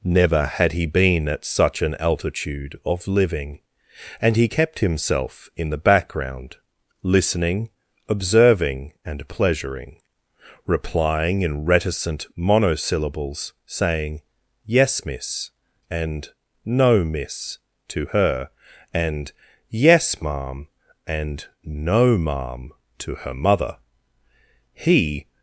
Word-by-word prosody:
Never 85 -5 +3
had - - +1
he 85 +1 -2
been 85 -1 +3
at 75 - -5
such - - +1
an 80 - -1
altitude 75 -3 -4
of 90 +1 -3
living, 85 -8 -1 0.6
and 115 0 +3
he 115 +1 +5
kept 160 +7 0
himself 75 -8 -2
in 80 -2 -4
the 75 - -3
background, 65 -8 +1 0.5
listening, 95 +2 +1 0.4
observing, 95 - +4
and 75 -2 -9
pleasuring, 65 -1 -3 0.7
replying 80 +4 0
in 75 -4 -3
reticent 85 -2 +1
monosyllables, 80 -7 0
saying, 75 -1 -2 0.4
"Yes, 130 +4 +3
miss," - - -6 0.4
and 80 -2 -5 0.4
"No, 120 -3 +4
miss," 80 -3 -6 0.3
to - - -5
her, 65 - 0 0.4
and 75 -3 -3 0.4
"Yes, 165 +8 +5
ma'am," 70 -2 -7 0.4
and 75 -2 -5 0.2
"No, 105 +11 +3
ma'am," 65 -6 -5 0.3
to - - -7
her 65 - -9
mother. 95 +8 +1 0.9
He 75 -2 +2
80 Hz, 100 wpm, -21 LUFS, 75-95 Hz, 0.9 s, he